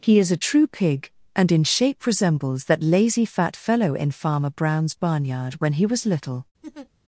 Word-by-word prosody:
"He 220 -2 +6
is 190 -3 +3
a 175 - 0
true 300 +1 +4
Pig 150 -8 -2 0.2
and 185 -2 +3
in 160 -2 +4
shape 255 - +1
resembles 150 - 0
that 160 +1 +1
lazy, 220 +8 +3
fat 180 -4 -2
fellow 220 -9 0
in 145 +1 -2
Farmer 145 0 -3
Brown's 155 +1 -2
barnyard 135 -7 -3
when 155 -2 -1
he 185 +8 +2
was 245 +1 -2
little. 135 -9 -4
165 Hz, 175 wpm, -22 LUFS, 145-210 Hz, 0.2 s, He